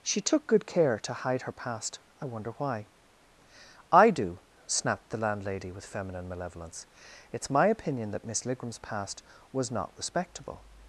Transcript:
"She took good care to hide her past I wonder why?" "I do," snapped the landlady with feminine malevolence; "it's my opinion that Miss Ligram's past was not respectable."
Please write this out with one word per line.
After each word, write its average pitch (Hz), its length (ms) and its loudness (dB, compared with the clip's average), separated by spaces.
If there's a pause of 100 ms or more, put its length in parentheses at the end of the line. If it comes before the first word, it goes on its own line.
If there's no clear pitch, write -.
"She - 160 -2
took - 280 2
good 214 180 6
care 143 320 4
to - 160 -8
hide 127 300 -2
her 120 80 -8
past - 480 -8 (220)
I 156 40 -6
wonder 113 260 -6
why?" 120 340 -4 (1040)
"I 202 180 12
do," 101 300 -2 (260)
snapped - 440 -2
the 113 80 -4
landlady 98 540 -2
with 98 140 -12
feminine 92 420 -8
malevolence; 87 580 -10 (460)
"it's - 180 -8
my 147 180 6
opinion 131 440 -2
that - 120 -6
Miss 113 220 -6
Ligram's 123 320 -6
past - 440 -8 (300)
was 127 180 -2
not 107 280 -4
respectable." - 680 -6 (240)